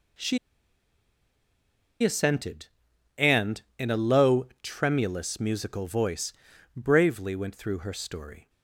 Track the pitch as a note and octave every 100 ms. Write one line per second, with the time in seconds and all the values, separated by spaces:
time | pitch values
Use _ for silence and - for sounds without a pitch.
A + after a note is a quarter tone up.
0 | _ _ - B3+ _ _ _ _ _ _
1 | _ _ _ _ _ _ _ _ _ _
2 | - - D3 C#3+ F2+ D#2+ - _ _ _
3 | _ - D3 B2+ G#2 A2 _ - B2 A2
4 | A2+ C3 C3+ B2+ B2+ _ - - C#3+ C#3+
5 | G#2 F2+ - - G#2+ G#2+ G#2 G2+ F#2 A2
6 | G#2+ D#2+ - _ _ - _ B2+ B2+ D3
7 | E3+ G#2+ F#2+ F#2+ G2 - G#2+ F#2+ G2 F2+
8 | - E2+ D2 D2+ _ _